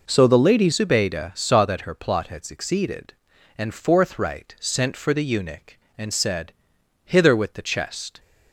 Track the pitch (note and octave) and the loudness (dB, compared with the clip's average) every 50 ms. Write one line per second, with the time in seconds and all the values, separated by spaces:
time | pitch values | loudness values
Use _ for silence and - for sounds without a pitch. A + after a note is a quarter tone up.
0 | _ - - - C3 B2 B2+ B2 C3 F#3 A#3+ A3+ G3+ F3 C#3 - A3 F3 C3 A2 | _ 0 4 6 6 8 8 6 6 4 4 4 2 0 2 0 0 2 2 2
1 | G2+ F#2+ E2+ D#2+ D#2 E2+ - - - - C3 A2 G2+ G2 F#2+ E2+ - E2+ D#2+ _ | 2 0 -4 -6 -10 -10 -10 -10 -2 2 4 4 4 2 -2 -8 -8 -12 -14 _
2 | - - G2 E2+ E2 - F2+ D#2 - - - - - - E3+ G3 F#3+ - - - | -4 -4 -4 -4 -4 -6 -16 -16 -16 -16 -16 -14 -6 -4 -4 -4 -4 -6 -8 -12
3 | - - _ _ _ _ _ _ _ _ _ - G#2+ A2 - - - - E3 F#3 | -14 -20 _ _ _ _ _ _ _ _ _ -8 -8 -8 -8 -6 0 2 4 4
4 | F#3 - - - G#2 D2+ C#2+ - - - - _ - - - - B2+ C3+ - - | 2 0 -2 -6 -6 -6 -6 -10 -16 -20 -20 _ -8 -6 -2 -2 -2 -4 -4 -6
5 | - D#3 C#3+ D3+ D3+ C#3 A#2 G#2 F2+ D#2+ D2 - _ - - _ _ _ _ - | -4 -2 -2 -2 -2 -2 -2 -4 -4 -6 -12 -14 _ -20 -20 _ _ _ _ -12
6 | G#2+ G#2+ - - - A2 F#2 E2+ E2 - _ _ _ _ _ _ _ _ _ _ | -10 -6 -4 -2 -2 -2 -4 -4 -8 -12 _ _ _ _ _ _ _ _ _ _
7 | _ - - F#3 E3+ D#3 B2 G#2+ G#2 - _ - - - - - D2 - - - | _ 0 2 4 6 6 4 4 0 -4 _ -12 -8 -6 -6 -6 -6 -8 -10 -12
8 | - - _ - _ _ _ _ _ _ | -12 -14 _ -20 _ _ _ _ _ _